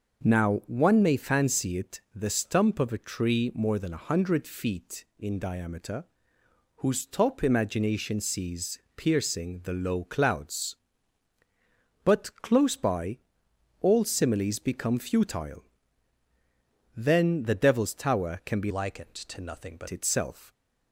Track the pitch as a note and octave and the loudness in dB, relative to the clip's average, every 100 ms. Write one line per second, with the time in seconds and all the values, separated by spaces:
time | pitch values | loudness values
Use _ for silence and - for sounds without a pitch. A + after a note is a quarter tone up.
0 | _ _ A2+ A2+ G#2+ G2+ - A#2+ E3+ A3 | _ _ 2 4 4 0 -4 2 4 6
1 | F#3+ C3+ - C#3 C#3 - G2 F2+ G2+ - | 4 2 0 0 2 0 -2 -6 -6 -14
2 | _ F#2 G#2 - - E3+ G#3+ G3+ B2+ A2 | _ -6 -4 -4 0 2 2 2 -2 -4
3 | - - A#2 A#2 A#2+ - A2 G#2 F#2+ D#2+ | -8 -2 2 2 0 -2 -2 0 -4 -10
4 | - E3 F#3+ E3 - - B2 F#2 _ - | -2 0 2 0 -2 -6 -4 -4 _ -18
5 | _ _ G#2 G2 F#2 F2+ E2+ E2 - A2 | _ _ -6 -4 -4 -6 -6 -8 -8 -8
6 | F3 _ _ _ _ _ _ _ C3+ B2 | -10 _ _ _ _ _ _ _ -2 -2
7 | - - A#3+ - C#3+ A#2+ G#2+ A2+ G#2+ G#2+ | -6 0 0 2 2 2 2 0 0 0
8 | - G#2 - - F2+ F2 F2 - _ - | -2 -4 -4 -4 -6 -6 -8 -12 _ -4
9 | D#3+ D#3 - F2 F2 F2+ F#2 F2+ F#2 F2+ | 0 2 0 -6 -6 -8 -6 -2 0 -2
10 | F2 - C#3 D#2+ D2 - - - _ _ | -2 0 0 0 -6 -10 -10 -12 _ _
11 | _ _ _ _ _ _ _ _ _ _ | _ _ _ _ _ _ _ _ _ _
12 | F#3+ G3+ - _ - B3 C#4+ - G2+ F2+ | 2 2 0 _ 2 4 4 2 0 0
13 | F2 A#2+ _ _ _ _ _ _ F3+ A3+ | -4 -8 _ _ _ _ _ _ 4 4
14 | G#3+ - C#3+ G#2 G2 G#2 - B2 A#2 A#2+ | 2 2 2 2 0 -2 -4 -2 0 -2
15 | - A3+ G#3+ F2 D2+ C#2 _ _ _ _ | 2 2 2 -2 -8 -12 _ _ _ _
16 | _ _ _ _ _ _ _ _ _ - | _ _ _ _ _ _ _ _ _ -4
17 | A#2+ E3+ E3+ E3 A2+ G#2 C#3 A#2+ G2+ - | 2 4 4 2 0 4 4 4 -2 -2
18 | C#3+ G#2 F2 E2+ - G#2+ G2+ F#2+ G2 - | 0 0 0 -6 -4 -4 -2 -4 -6 -8
19 | - - - - F2 E2 F#2 F2 F2 F2+ | -16 -16 -14 -12 -10 -10 -14 -14 -12 -6
20 | - B2+ D2 - - _ _ _ _ | -2 -2 -2 -10 -20 _ _ _ _